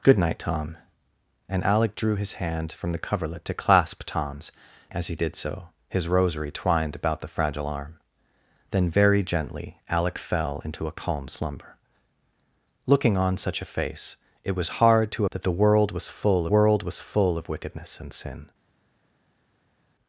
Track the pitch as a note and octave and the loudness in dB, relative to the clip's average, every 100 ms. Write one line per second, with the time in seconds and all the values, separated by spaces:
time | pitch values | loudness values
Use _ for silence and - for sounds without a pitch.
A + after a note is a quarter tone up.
0 | - A2 E2+ - - D#2+ D#2 D#2+ _ _ | 6 6 4 0 -4 -4 -6 -10 _ _
1 | _ _ _ _ - F#2 F#2 G#2 A2+ - | _ _ _ _ -6 -2 2 2 0 0
2 | A2 G#2 G#2 - F2 D#2+ D#2+ - F2 E2 | -2 0 -4 -4 -4 -4 -6 -4 -4 -4
3 | - G2 D#2+ E2+ - F#2 - F#2 E2+ - | -2 -2 -2 -6 -8 -4 4 4 4 -8
4 | - E2 C#2+ C#2+ - _ - - _ F2 | -6 -4 -4 -8 -12 _ -20 -20 _ -6
5 | E2+ D#2+ E2 - D2+ F2+ F2 _ _ F#2+ | -4 -2 -2 -2 -4 -6 -12 _ _ -2
6 | E2 F#2 F#2 D#2 D2 - F#2 E2 D#2 - | 2 2 2 0 -6 -4 0 2 0 -2
7 | D#2+ D#2 D2+ - D2+ D2 D2 C#2+ C#2+ D#2+ | -4 -4 -6 -2 -2 -2 -4 -6 -8 -14
8 | _ _ _ _ _ _ _ G2+ F2 G2 | _ _ _ _ _ _ _ 0 2 4
9 | G2+ G2+ F#2 E2+ C#2 D#2+ E2 - - E2+ | 4 4 0 -2 -4 -8 -12 -14 -4 0
10 | F2+ - - E2+ D2 D2 E2 D#2 D#2 - | 0 -4 -4 -2 -2 -4 -8 -6 -6 -4
11 | - D2+ C2+ - D#2 D2 - - _ _ | -4 -4 -4 -4 -4 -6 -14 -20 _ _
12 | _ _ _ _ _ _ _ _ - C#3 | _ _ _ _ _ _ _ _ 2 4
13 | B2+ G2 F#2 F#2 - - - - D2 D2+ | 4 4 2 0 -2 -6 -6 -4 -4 -4
14 | - - _ _ - F#2 E2+ - A#2 A2+ | -6 -8 _ _ -6 -4 -4 4 6 6
15 | A2 - G2+ - F#2+ F2 G#2 G#2+ G#2 E2+ | 2 -2 -2 0 -2 4 4 4 2 -2
16 | - - G#2 F#2 E2 G#2+ G#2+ G#2+ F2+ - | -8 -2 2 2 4 4 4 2 -2 -8
17 | - G#2+ F#2+ E2 D#2+ D#2 D#2+ D#2+ D#2+ - | -4 2 2 2 -4 -6 -6 -10 -10 -10
18 | C#2+ - C#2+ C2+ D2 _ _ _ _ _ | -4 -4 -4 -10 -14 _ _ _ _ _
19 | _ _ _ _ _ _ _ _ _ _ | _ _ _ _ _ _ _ _ _ _